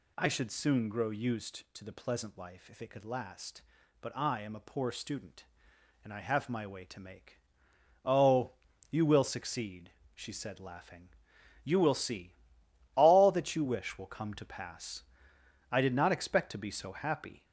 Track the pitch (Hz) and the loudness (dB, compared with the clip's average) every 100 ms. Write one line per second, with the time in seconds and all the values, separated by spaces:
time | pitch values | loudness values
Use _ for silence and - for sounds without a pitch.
0 | _ - 180 - 117 - 151 131 110 110 | _ -2 -2 -2 -6 -2 2 2 0 -2
1 | 110 107 123 113 - - - - 104 - | -4 -2 -2 -2 -6 -16 -20 -16 -16 -10
2 | - 120 107 95 90 92 - - 110 113 | -6 -4 -6 -12 -14 -16 -20 -16 -14 -14
3 | 107 123 98 90 - - _ _ _ _ | -8 -8 -8 -14 -16 -16 _ _ _ _
4 | 117 127 147 117 107 107 - 143 123 - | -10 -4 -2 -2 -8 -12 -10 -4 -4 -4
5 | - 139 95 - - _ - _ _ _ | -8 -8 -8 -20 -20 _ -20 _ _ _
6 | 110 104 92 139 131 117 104 98 90 - | -14 -12 -2 -2 -2 -8 -8 -12 -16 -16
7 | 95 95 - _ _ _ _ _ _ _ | -16 -18 -20 _ _ _ _ _ _ _
8 | 131 135 139 127 117 _ _ _ - 151 | 0 6 6 6 2 _ _ _ -4 0
9 | 156 147 127 123 - - 107 90 85 _ | 6 6 4 -4 -6 -6 -6 -10 -20 _
10 | - - - 98 107 92 92 87 - 87 | -20 -14 -12 -10 -10 -10 -14 -14 -16 -20
11 | 90 - _ - - - 127 185 160 131 | -20 -20 _ -20 -20 -14 0 4 4 2
12 | - 107 87 _ _ _ _ _ _ - | -4 -6 -10 _ _ _ _ _ _ 8
13 | 156 190 196 175 139 160 139 113 - - | 10 10 8 4 -2 -2 0 -2 -4 -10
14 | 95 - 107 101 104 - 90 80 - - | -12 -8 -8 -8 -12 -12 -12 -12 -14 -14
15 | - - - _ _ _ _ 127 131 123 | -18 -20 -20 _ _ _ _ 2 2 4
16 | 170 143 - 180 - 104 104 - 98 - | 2 2 0 0 0 -8 -8 -8 -12 -8
17 | 147 147 95 - _ | -6 -6 -8 -18 _